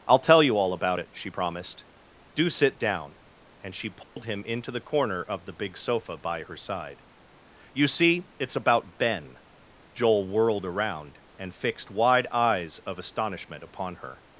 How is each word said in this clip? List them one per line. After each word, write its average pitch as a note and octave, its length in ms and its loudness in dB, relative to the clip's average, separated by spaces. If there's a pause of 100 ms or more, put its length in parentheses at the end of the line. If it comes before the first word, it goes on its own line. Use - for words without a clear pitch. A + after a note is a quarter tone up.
"I'll D#3+ 120 8
tell E3 220 8
you B2+ 160 4
all F#2+ 160 2
about F#2 260 0
it," - 140 -8
she - 160 -10
promised; F2 560 -6 (500)
"do E3 160 0
sit - 280 2
down," E2+ 400 -2 (420)
and F#2+ 140 -10
she - 140 -8
pulled - 380 -14
him G2+ 180 -6
into A#2 260 -6
the A#2+ 100 -6
corner A2 420 0
of F2+ 240 -6
the F#2+ 60 -12
big F#2+ 260 -8
sofa A2 400 -4
by E2 260 -6
her E2 120 -14
side; D#2 460 -10 (720)
"you C#3+ 160 2
see F3 400 2 (100)
it's - 180 -4
about A#2 420 2
Ben." D#2+ 400 -2 (560)
Joel A2 340 4
whirled G#2 380 2
around F2 540 -6 (180)
and F#2 160 -10
fixed - 360 -6
wide B2 400 4
eyes A2 500 0
of F#2 180 -8
astonishment F2+ 680 -8
upon F2+ 320 -8
her. C2 260 -16 (180)